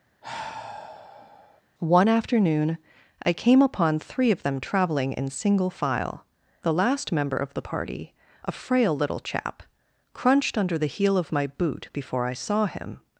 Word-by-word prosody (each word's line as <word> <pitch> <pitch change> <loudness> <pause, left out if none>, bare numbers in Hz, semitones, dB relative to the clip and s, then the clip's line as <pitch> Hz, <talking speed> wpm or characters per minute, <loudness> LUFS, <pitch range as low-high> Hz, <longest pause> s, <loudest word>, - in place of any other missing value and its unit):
One 180 +5 +5
afternoon 170 -9 +2 0.4
I 175 - +3
came 245 +9 +6
upon 165 - +2
three 250 +8 +1
of 195 - 0
them 140 -1 -2
traveling 145 -4 0
in 135 0 -4
single 190 +5 +1
file; 180 - -3 0.4
the 165 - +1
last 200 - 0
member 145 -4 0
of 140 0 -4
the - - -4
party, - - -7 0.3
a - - -4
frail 245 -10 +1
little 145 0 -2
chap, - - -6 0.5
crunched 270 0 +2
under 185 -5 +1
the 150 -2 -1
heel 200 +3 +2
of 175 -5 -2
my 145 -2 0
boot 140 +2 -4
before 130 -3 -3
I 125 - -2
saw 210 +11 0
him. - - -8
175 Hz, 150 wpm, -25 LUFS, 145-210 Hz, 0.5 s, came